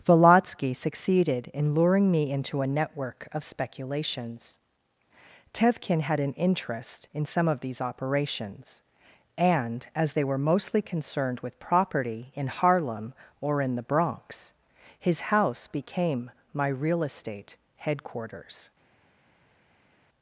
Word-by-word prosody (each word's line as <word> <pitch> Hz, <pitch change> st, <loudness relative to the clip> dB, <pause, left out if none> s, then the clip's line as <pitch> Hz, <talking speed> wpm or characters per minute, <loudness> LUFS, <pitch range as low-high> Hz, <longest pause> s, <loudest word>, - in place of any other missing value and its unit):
Volodsky 170 Hz, -6 st, +7 dB
succeeded 155 Hz, -3 st, +1 dB
in 150 Hz, +1 st, 0 dB
luring 185 Hz, +4 st, +5 dB
me 150 Hz, -5 st, +2 dB
into 140 Hz, 0 st, -2 dB
a 135 Hz, -, -1 dB
network 140 Hz, -3 st, -3 dB
of 155 Hz, -1 st, -4 dB
speculations 130 Hz, -2 st, -5 dB, 0.9 s
Tevkin 220 Hz, -8 st, +2 dB
had 150 Hz, -2 st, 0 dB
an 140 Hz, 0 st, -1 dB
interest 175 Hz, -10 st, -2 dB
in 150 Hz, 0 st, -3 dB
some 170 Hz, +2 st, +1 dB
of 150 Hz, -6 st, +1 dB
these 130 Hz, -1 st, -5 dB
operations, 130 Hz, -3 st, -4 dB, 0.5 s
and, 140 Hz, -9 st, +1 dB
as 155 Hz, -3 st, +1 dB
they 150 Hz, -, +2 dB
were 135 Hz, 0 st, -1 dB
mostly 175 Hz, +9 st, +2 dB
concerned 145 Hz, -, -3 dB
with 125 Hz, -, -10 dB
property 135 Hz, -9 st, 0 dB
in 140 Hz, -1 st, -4 dB
Harlem 130 Hz, -10 st, +2 dB, 0.3 s
or 145 Hz, 0 st, 0 dB
in 130 Hz, -3 st, 0 dB
the 120 Hz, -, -4 dB
Bronx, 150 Hz, +8 st, -1 dB, 0.4 s
his 175 Hz, -5 st, 0 dB
house 210 Hz, -, +2 dB
became 145 Hz, -4 st, -3 dB, 0.2 s
my 140 Hz, -1 st, 0 dB
real 155 Hz, +5 st, 0 dB
estate 110 Hz, -8 st, -6 dB, 0.2 s
headquarters. 120 Hz, -7 st, -7 dB
145 Hz, 120 wpm, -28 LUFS, 130-170 Hz, 0.9 s, Volodsky